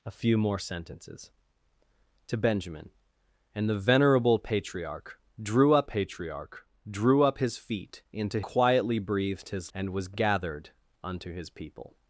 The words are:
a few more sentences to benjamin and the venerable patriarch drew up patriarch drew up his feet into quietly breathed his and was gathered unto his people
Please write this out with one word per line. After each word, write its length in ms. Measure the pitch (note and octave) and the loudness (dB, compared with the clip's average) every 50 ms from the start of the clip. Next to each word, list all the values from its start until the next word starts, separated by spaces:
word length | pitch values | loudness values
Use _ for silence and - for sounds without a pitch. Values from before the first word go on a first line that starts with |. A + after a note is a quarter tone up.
| _ | _
a 60 | A2 | -14
few 260 | - - - A#2 A2+ | -10 -2 2 2 4
more 220 | A2 G#2+ G#2 G2+ F#2+ | 4 2 0 -2 -4
sentences 720 | - - F#2 E2+ E2+ - D2 - - - - - - - _ _ _ _ _ _ _ _ _ _ _ _ _ _ _ _ _ _ _ | -6 -8 -8 -10 -10 -12 -16 -16 -16 -18 -18 -18 -18 -20 _ _ _ _ _ _ _ _ _ _ _ _ _ _ _ _ _ _ _
to 100 | - - | -6 -4
benjamin 520 | A2+ G#2 A2+ G#2+ G2+ E2 F2 D#2+ D2+ E2 F2+ _ _ _ _ _ _ _ _ _ _ _ _ _ | 0 2 2 2 0 -4 -6 -12 -12 -14 -18 _ _ _ _ _ _ _ _ _ _ _ _ _
and 160 | G#2+ G#2+ G#2+ | -2 -2 0
the 80 | A2 | 0
venerable 600 | G2+ G2 A#2 B2+ C3 C#3+ C#3+ C3+ B2+ A#2+ B2 A#2 G#2 | 0 2 4 4 6 6 6 4 6 6 4 4 4
patriarch 800 | - - A2 G2+ - - - F#2 E2 D2+ D2+ D#2 _ - - _ _ _ _ - | 2 -2 -2 -2 -2 -4 -8 -8 -6 -6 -8 -10 _ -16 -20 _ _ _ _ -12
drew 320 | A2 G2+ G#2+ B2+ C#3 D3 D3+ | -6 0 4 4 6 6 6
up 160 | C#3+ | 4
patriarch 840 | C#3 - - G#2 G2 - - - F2+ D#2+ D2 C#2+ D2 - - - _ _ _ _ _ G#2+ | 2 0 -2 -2 -2 -2 -6 -10 -10 -8 -8 -10 -12 -14 -18 -20 _ _ _ _ _ -12
drew 340 | G2+ G2+ G#2+ B2 C3+ C#3+ | -6 2 4 4 6 6
up 160 | C#3+ C#3 C3+ - | 6 4 4 0
his 180 | C3+ A#2+ - | -4 -4 -4
feet 460 | - - - A#2 F#2+ - - - - _ _ | -8 -8 -8 -8 -8 -8 -12 -20 -20 _ _
into 280 | - - G#2+ G2+ - A2 | -6 -6 -4 -2 -2 -4
quietly 580 | G2+ - - B2 B2 B2 B2+ B2+ G2+ A#2 A#2+ A2+ | -6 -2 0 2 4 4 4 4 2 0 -2 -2
breathed 500 | G2 F#2+ G#2 G2 G2 G2 F#2+ - - - | -2 -2 -2 0 0 -2 -4 -6 -8 -8
his 220 | - F#2+ F2 - - | -8 -8 -8 -10 -8
and 160 | F#2+ G2 F#2+ | -6 -6 -4
was 180 | F#2 G2 F#2+ F#2 | -4 -4 -6 -6
gathered 600 | G2 G#2 A2 G#2 G2+ F#2 F2+ E2 D2+ D2+ - - _ _ _ _ _ _ | -4 -2 0 2 2 0 -2 -6 -8 -8 -14 -18 _ _ _ _ _ _
unto 300 | - F2+ F2+ F2 - F2+ | -10 -8 -8 -8 -10 -10
his 180 | E2+ F2+ E2+ D#2+ | -10 -10 -12 -12
people 460 | _ - D#2+ D2+ _ - - - _ _ _ | _ -14 -14 -14 _ -16 -18 -18 _ _ _